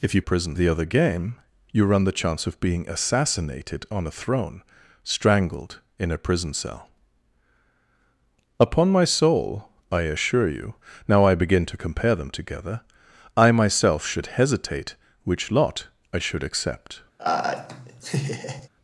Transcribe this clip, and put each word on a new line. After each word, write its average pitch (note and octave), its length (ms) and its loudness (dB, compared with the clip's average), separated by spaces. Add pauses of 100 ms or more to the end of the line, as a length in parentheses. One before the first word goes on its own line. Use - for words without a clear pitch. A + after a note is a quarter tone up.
If - 140 -2
you F#2+ 60 4
prison E2+ 340 -2
the F2 160 2
other D#2+ 160 0
game, G#2+ 520 0 (340)
you G#2 140 2
run G2 200 4
the F#2+ 80 2
chance E2 320 -4
of - 160 -6
being F2 280 0
assassinated D#2+ 1000 -4
on F#2+ 140 -4
a D#2 60 -6
throne, G#2 520 -4 (400)
strangled - 800 0 (180)
in F2+ 120 -2
a D#2 80 -2
prison E2+ 340 -2
cell. - 360 -10 (1700)
Upon E3 300 4
my F#3 140 4
soul, G#2+ 680 0 (200)
I F2 120 0
assure E2 460 0
you, D2 260 -8 (320)
now G2+ 180 8
I F#2+ 100 6
begin F2 320 4
to - 100 -12
compare G#2+ 380 0
them C#2+ 160 -8
together, - 500 -10 (560)
I A2+ 140 8
myself G#2 540 4
should - 220 -6
hesitate A#2+ 680 -2 (280)
which - 280 -2
lot - 380 0 (240)
I F2+ 60 -2
should - 240 -4
accept." - 600 -8 (1800)